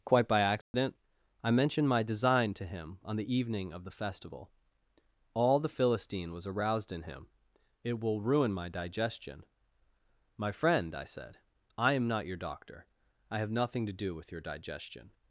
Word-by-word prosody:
Quite 125 -3 +6
by 110 -3 +6
accident 110 +6 +1 0.5
I 115 - +2
mentioned 145 +4 +5
my 120 -4 +4
design 115 0 +4
to 100 - -7
him 85 -1 -10
on 110 - -4
the 110 +4 -1
evening 110 -7 -1
of 90 +1 -11
the 95 0 -14
festival. 100 -3 -8 0.8
All 125 +5 +6
the 155 +1 -1
Philistine 105 - 0
was 85 +1 -9
aroused 105 +2 -1
in 85 -2 -7
him. - - -13 0.6
'It 120 -1 -2
will 110 -1 0
ruin 130 +1 +4
my 90 -3 -4
digestion.' 95 +7 -5 0.9
'My 105 0 -2
friend,' 125 - +3
I - - -7
said, - - -13 0.4
'I 130 +4 +5
am 125 -4 +2
not 110 -3 0
your 90 0 -6
doctor; - - -10 0.4
I 110 - -3
have 110 0 -2
nothing 120 0 0
to 100 - -5
do 95 -2 -4
with 80 +1 -14
your 85 -2 -9
digestion. - - -9
110 Hz, 175 wpm, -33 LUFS, 95-120 Hz, 0.9 s, Quite